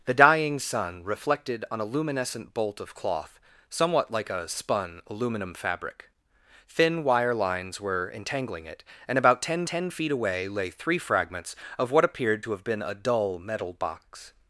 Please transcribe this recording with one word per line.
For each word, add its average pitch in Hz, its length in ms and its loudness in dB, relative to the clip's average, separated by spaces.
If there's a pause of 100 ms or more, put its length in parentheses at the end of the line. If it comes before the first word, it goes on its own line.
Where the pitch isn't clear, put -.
The 131 100 0
dying 147 420 8
sun 90 460 -4
reflected 113 640 -2
on 110 100 -4
a 107 60 -2
luminescent 127 680 -4
bolt 107 240 -2
of 92 160 -12
cloth, 80 440 -4 (300)
somewhat 165 400 0
like 110 220 -4
a 87 160 -4
spun 87 580 -4
aluminum 107 480 -4
fabric. - 560 -6 (580)
Thin 165 360 2
wire 123 320 4
lines 92 440 -2
were 92 300 -2
entangling 101 560 -6
it, 80 180 -14 (240)
and 127 120 2
about 123 240 6
ten 170 240 -2
ten 175 240 -4
feet 156 220 -4
away 98 360 0
lay 98 220 -4
three - 280 -2
fragments 90 580 -2 (220)
of 127 140 0
what 156 140 6
appeared 107 380 0
to 113 80 -6
have 95 120 -4
been 107 200 -2
a 87 100 -6
dull 104 460 0
metal 98 340 -6
box. - 600 -8 (160)